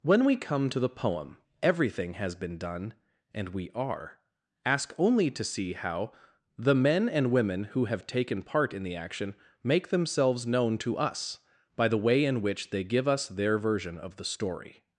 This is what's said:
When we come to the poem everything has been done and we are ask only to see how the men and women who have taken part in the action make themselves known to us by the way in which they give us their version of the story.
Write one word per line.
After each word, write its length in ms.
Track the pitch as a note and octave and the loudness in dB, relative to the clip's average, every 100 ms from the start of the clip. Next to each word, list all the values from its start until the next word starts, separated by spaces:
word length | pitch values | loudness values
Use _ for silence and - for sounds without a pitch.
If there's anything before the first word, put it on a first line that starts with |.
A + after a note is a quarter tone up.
When 220 | D3 G#3+ | 6 6
we 100 | C4 | 6
come 360 | B3 - C#3+ C3+ | 2 0 0 0
to 80 | B2+ | 0
the 100 | B2+ | -2
poem 480 | - A2+ E2+ C#2 - _ _ | 0 -2 -2 -6 -16 _ _
everything 540 | D#3+ E3+ B2+ - F2 | 0 2 0 0 -6
has 180 | F2 G2 | -4 -6
been 240 | F2 F2 E2+ | -4 -8 -6
done 380 | F2 F2 G#2 - _ _ _ | -6 -6 -8 -10 _ _ _
and 140 | A2 F2+ | -8 -6
we 200 | F#2+ F2+ | -6 -6
are 440 | A#2 C3 F2+ - - _ _ _ _ | -6 -6 -6 -10 -18 _ _ _ _
ask 300 | B2+ C#3 - - | 0 0 -2 0
only 320 | F#3+ B3 D#3+ | 2 4 2
to 140 | - | -2
see 300 | A2 - F#2 | -6 -4 -6
how 380 | F2 F#2 E2+ A2 - _ _ _ - | -4 -4 -4 -6 -10 _ _ _ -2
the 160 | A#2+ | 2
men 340 | C3+ C3+ E3+ A#3 | 4 4 4 2
and 240 | D#3 C3 | 0 2
women 340 | B2 G#2 F#2 | 4 2 -2
who 200 | G#2 C3 | -2 -2
have 220 | A2 G#2 - | 0 -2 -4
taken 340 | B2 B2 G2+ | -4 -2 -4
part 320 | - D#3 C#3+ | -2 -2 0
in 80 | G2 | -4
the 140 | F#2 | -6
action 400 | F2 E2+ - G2+ - _ _ | -6 -8 -6 -8 -8 _ _
make 280 | A#2+ E3+ - | 0 0 2
themselves 580 | F3+ E3 - C3 B2 A#2 | 0 0 2 2 2 0
known 320 | B2 A#2 A2 | 0 2 0
to 180 | A#2+ G#2+ | -2 -2
us 440 | D3 - - - _ _ _ | -2 -4 -12 -12 _ _ _
by 120 | - A2+ | 0 2
the 120 | A2 | 4
way 260 | A2 C3 | 4 4
in 160 | C#3+ B2+ | 4 2
which 300 | G2+ G2+ - | 0 -2 -4
they 120 | G2 | -4
give 240 | F#2+ A#2+ C3+ | 0 0 2
us 200 | C#3 - | 0 -2
their 320 | F#2+ G2+ G#2+ | 0 2 2
version 400 | A2 G#2 F2 E2+ | 2 0 -2 -10
of 180 | F#2 - | -12 -10
the 80 | |
story. 600 | - - G2 E2+ - - _ | -10 -4 -4 -4 -10 -20 _